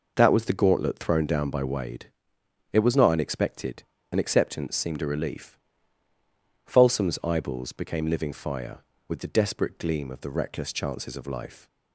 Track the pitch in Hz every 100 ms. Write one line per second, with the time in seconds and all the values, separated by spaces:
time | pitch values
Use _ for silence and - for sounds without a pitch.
0 | _ - 113 104 - - 98 95 73 -
1 | - 82 76 78 71 69 67 67 60 58
2 | - _ _ _ _ _ _ 107 110 131
3 | 107 80 73 - 101 - 69 - _ _
4 | _ 95 - 123 - - 71 - 82 76
5 | 76 73 78 - - _ _ _ _ _
6 | _ _ _ _ _ _ _ 127 127 -
7 | 92 - 82 82 71 64 65 - 90 82
8 | 80 80 76 69 78 67 58 53 _ _
9 | _ 82 87 110 104 - 95 - 85 80
10 | 67 65 76 71 - - 71 - 73 65
11 | - 67 64 62 57 - _ _ _